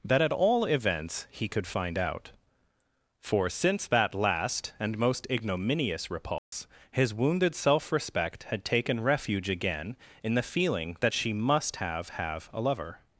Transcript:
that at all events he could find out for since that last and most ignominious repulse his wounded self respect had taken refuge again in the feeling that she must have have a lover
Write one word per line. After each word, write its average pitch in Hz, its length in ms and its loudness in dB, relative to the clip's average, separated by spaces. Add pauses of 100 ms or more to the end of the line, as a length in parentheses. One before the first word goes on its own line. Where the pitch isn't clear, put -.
that 131 180 4
at 151 120 2
all 226 320 4
events 95 640 0
he - 180 -6
could 98 200 -2
find 87 300 -2
out 90 340 -2 (880)
for 95 300 0
since 190 380 0
that 110 280 4
last 98 640 0
and 107 180 -2
most 123 320 0
ignominious 110 800 -2
repulse - 560 -6 (240)
his 127 240 2
wounded 160 400 2
self - 380 2
respect - 540 -2
had - 200 -4
taken 120 380 0
refuge 110 440 2
again 90 480 -2 (280)
in 110 100 0
the 120 80 2
feeling 101 600 -2
that 117 120 4
she 110 220 -2
must 131 440 0
have 85 360 -4
have 80 420 -6
a 110 80 -6
lover 113 400 -4 (200)